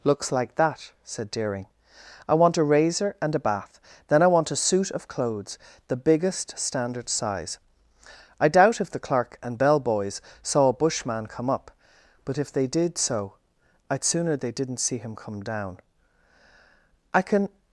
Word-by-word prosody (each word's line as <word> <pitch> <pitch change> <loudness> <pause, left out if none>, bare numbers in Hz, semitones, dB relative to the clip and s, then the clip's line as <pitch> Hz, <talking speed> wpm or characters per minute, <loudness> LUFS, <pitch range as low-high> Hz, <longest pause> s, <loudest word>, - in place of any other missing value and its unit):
"Looks 145 +1 +1
like 125 -3 -2
that!" 160 -3 0
said 115 -3 -9
Deering. 105 -4 -5 0.6
"I - - +2
want 170 +2 +6
a 165 - +4
razor 165 +7 +2
and 155 0 -1
a - - +1
bath; 105 -6 -4 0.3
then 150 +3 +6
I - - +8
want 170 -4 +4
a 145 - -4
suit 185 +7 +3
of - - -8
clothes, 115 -7 -5 0.3
the 130 +2 -5
biggest 160 +4 +1
standard 120 -1 -3
size. - - -3 0.8
I 150 - +6
doubt 190 +8 +6
if 190 - -4
the - - -8
clerk 125 -4 -2
and 120 -1 -8
bell 145 +2 +5
boys 100 -6 -2 0.2
saw 140 -3 +4
a 125 - -1
bushman 120 -8 -1
come 120 +4 -7
up, 135 - -2 0.5
but 135 - -6
if 145 -3 -4
they 135 -2 +1
did 165 +5 -1
so, 105 -6 -1 0.6
I'd 135 - -2
sooner 170 -3 +2
they 125 -2 -6
didn't 130 -3 -6
see 125 0 0
him 110 -2 -12
come 105 -1 -12
down." 100 -4 -8 1.3
"I 185 - +6
can 200 0 0
135 Hz, 175 wpm, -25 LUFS, 115-160 Hz, 1.3 s, I